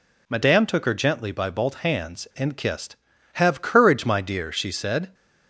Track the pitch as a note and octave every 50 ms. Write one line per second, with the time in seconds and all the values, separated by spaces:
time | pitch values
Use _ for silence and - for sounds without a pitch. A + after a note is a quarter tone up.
0 | _ _ _ _ _ _ A#2+ A2+ C3 C3+ D#3+ G#3 A3 - - E3 - B2 A2 G2
1 | - C#3 D3+ B2+ A#2 G2+ F#2+ - F#2+ F#2+ F2 G#2+ A#2 C#3 - - - E3+ D3+ G2+
2 | D#2+ D#2 F2 - - - _ - C3 D3+ C3+ - - G#2+ E2 - - - - _
3 | _ _ _ _ _ _ _ - F3 F3+ D#3 - - - - A#3 B3 G3+ C#3+ A#2+
4 | - B2 G#2 G2+ F#2+ F#2 G2 F#2 E2 D#2+ - - - G2 E2+ - - G2+ A2 D3+
5 | F#3 F#3 _ _ _ _ _ _ _